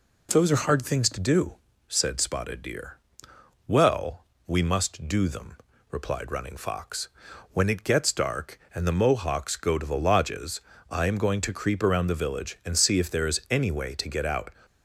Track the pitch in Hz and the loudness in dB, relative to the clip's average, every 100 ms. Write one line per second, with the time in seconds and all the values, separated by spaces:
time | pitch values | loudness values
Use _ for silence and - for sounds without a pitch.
0 | _ _ - 151 170 143 - 143 123 139 | _ _ 2 4 4 2 2 0 2 0
1 | 120 - 95 170 - - _ _ _ - | 0 0 2 2 2 -8 _ _ _ -2
2 | 69 65 - 67 - 62 - 57 - - | -2 -2 -4 -4 -6 -10 -10 -12 -12 -18
3 | _ - - - _ _ - 123 160 - | _ -20 -20 -20 _ _ 0 4 4 2
4 | 80 - _ _ - 90 85 95 - - | -6 -10 _ _ -2 0 2 0 -2 -6
5 | 80 101 92 73 - - _ _ _ 73 | -2 0 0 -2 -12 -18 _ _ _ -8
6 | - 65 58 67 64 67 - 52 - - | -4 -6 -4 -6 -8 -10 -8 -8 -8 -10
7 | - _ - - - - 98 104 - 123 | -10 _ -20 -20 -6 0 2 2 2 2
8 | - - 67 62 - - _ - 87 87 | 2 0 -2 -4 -10 -20 _ -2 0 4
9 | 117 131 87 73 - - 85 80 73 71 | 4 4 0 -4 -4 -2 0 0 0 0
10 | 85 101 - - - - _ - _ 87 | 4 4 2 -6 -8 -10 _ -20 _ -2
11 | 87 104 104 101 95 98 104 101 98 90 | 0 2 0 0 -2 -2 0 2 2 4
12 | 87 82 76 67 - - 87 85 - 95 | 2 0 -2 -4 -8 -10 -4 2 4 2
13 | 85 82 78 - - 131 120 73 67 69 | 2 0 0 -2 -2 0 0 -2 -4 -8
14 | - 78 73 69 - _ _ _ | -6 -4 -2 -4 -6 _ _ _